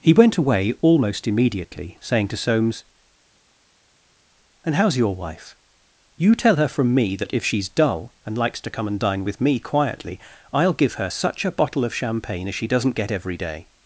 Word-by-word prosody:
He 160 - +8
went 230 +3 +8
away 120 - +2
almost 140 -13 +3
immediately, 110 -5 -2
saying 105 -4 0
to - - -6
Soames: 115 -1 0 1.8
"And 155 -3 0
how's 200 -8 +3
your 105 -6 +1
wife? 80 -4 -12 0.6
You 210 +7 +5
tell 230 -6 +4
her 150 -1 +2
from 130 -3 +1
me 110 -7 +2
that - - -6
if - - -1
she's 100 -2 -1
dull, 140 -3 0
and 110 +2 -6
likes 120 0 -1
to - - -9
come 110 - -5
and 105 -1 -4
dine 95 -1 -1
with 100 0 -6
me 140 -4 +2
quietly, 145 -2 -2 0.3
I'll - - +3
give - - +1
her - - -4
such - - -3
a - - 0
bottle 130 - 0
of 120 - -5
champagne 110 -6 -4
as 100 - -5
she 110 - -3
doesn't 125 +1 +1
get 110 -1 -3
every 95 -3 -4
day." 80 -3 -8
115 Hz, 190 wpm, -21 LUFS, 100-140 Hz, 1.8 s, He